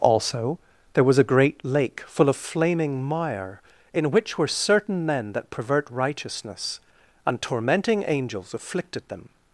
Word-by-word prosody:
Also 120 +7 +2 0.3
there 140 - +6
was 135 +1 +5
a 140 - +9
great 135 +2 +4
lake 135 -2 0
full 160 - +4
of 135 - +4
flaming 160 -5 -1
mire 135 - -4 0.3
in 155 -4 +1
which 220 +1 +2
were 155 -4 +2
certain 205 0 +2
men 135 -9 -2
that - - -6
pervert 140 +4 -1
righteousness, 130 +4 -4 0.5
and 120 - -1
tormenting 180 - +1
angels 125 - -3
afflicted - - -7
them. - - -13
140 Hz, 145 wpm, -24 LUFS, 125-165 Hz, 0.5 s, a